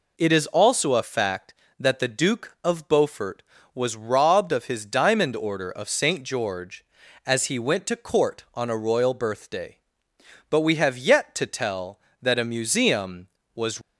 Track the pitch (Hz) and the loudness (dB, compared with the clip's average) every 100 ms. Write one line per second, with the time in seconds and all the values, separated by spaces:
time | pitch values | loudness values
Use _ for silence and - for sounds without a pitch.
0 | _ _ 165 160 147 156 220 262 151 120 | _ _ 2 4 2 4 4 4 2 0
1 | - - 98 95 - _ _ _ 131 127 | 0 -2 0 -2 -10 _ _ _ 0 0
2 | 123 110 170 220 - _ 170 170 151 147 | -4 0 0 0 -8 _ -4 -4 2 2
3 | 147 - 98 - _ _ _ 131 123 110 | 2 -2 -10 -10 _ _ _ -6 -4 -4
4 | 110 127 156 190 180 135 - 120 104 127 | 0 2 4 4 2 -4 -4 -8 -2 0
5 | 165 220 156 110 107 98 92 - 104 - | 2 2 0 -2 -6 -6 -8 -10 -6 0
6 | 143 175 127 131 107 90 90 - _ _ | 0 -2 -4 -4 -4 -6 -10 -18 _ _
7 | - - - 131 - 127 117 190 185 233 | -20 -14 -2 0 0 -4 -2 -2 -2 -8
8 | - 214 123 - _ - 120 110 110 117 | -2 0 0 -2 _ -8 -4 -2 0 2
9 | 127 120 117 101 - 98 85 _ _ _ | 2 0 -4 -6 -10 -10 -10 _ _ _
10 | _ _ - - _ 151 160 156 147 127 | _ _ -20 -20 _ 0 2 2 0 0
11 | 143 285 - - 123 - 117 95 92 104 | 4 4 2 -8 -6 -4 -4 -4 -8 -14
12 | _ _ 127 120 117 117 110 226 247 117 | _ _ 0 0 0 -4 -2 2 2 2
13 | 95 90 92 _ _ - 113 - - | -2 -10 -18 _ _ -6 -4 -4 -14